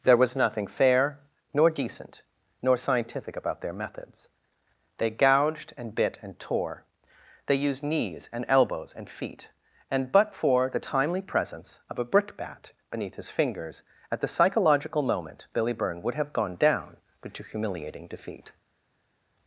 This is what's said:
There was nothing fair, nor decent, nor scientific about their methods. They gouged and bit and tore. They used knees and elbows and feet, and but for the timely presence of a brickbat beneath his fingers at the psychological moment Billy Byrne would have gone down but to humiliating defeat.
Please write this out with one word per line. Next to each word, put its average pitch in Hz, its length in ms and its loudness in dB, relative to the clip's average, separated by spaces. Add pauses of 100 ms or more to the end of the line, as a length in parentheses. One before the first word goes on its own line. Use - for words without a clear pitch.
There 123 140 8
was 120 180 4
nothing 110 320 0
fair, 135 520 4 (340)
nor 156 160 6
decent, - 520 -6 (400)
nor 127 160 4
scientific 120 580 -2
about - 260 -4
their 87 120 -4
methods. - 560 -12 (680)
They 113 120 0
gouged 139 680 2
and 117 160 -8
bit 107 300 0
and 98 160 -12
tore. 87 440 -4 (640)
They 139 80 4
used 139 280 -2
knees 135 500 -4
and 120 140 -6
elbows 104 480 2
and 107 140 -12
feet, - 380 -10 (440)
and 135 200 -2
but 208 220 4
for 131 360 2
the 127 100 -4
timely 151 440 -2
presence 87 580 -6 (100)
of 113 80 -8
a 123 60 -2
brickbat 156 680 -2 (180)
beneath 107 260 -6
his - 140 -12
fingers 95 520 -4 (300)
at 117 80 -4
the 135 80 -2
psychological 165 760 2
moment 92 520 -4
Billy 117 200 0
Byrne 92 280 -4
would 120 120 -2
have 147 180 -4
gone 92 240 -2
down 104 400 0 (260)
but 104 120 -12
to 110 100 -12
humiliating 87 640 -6
defeat. - 440 -14 (960)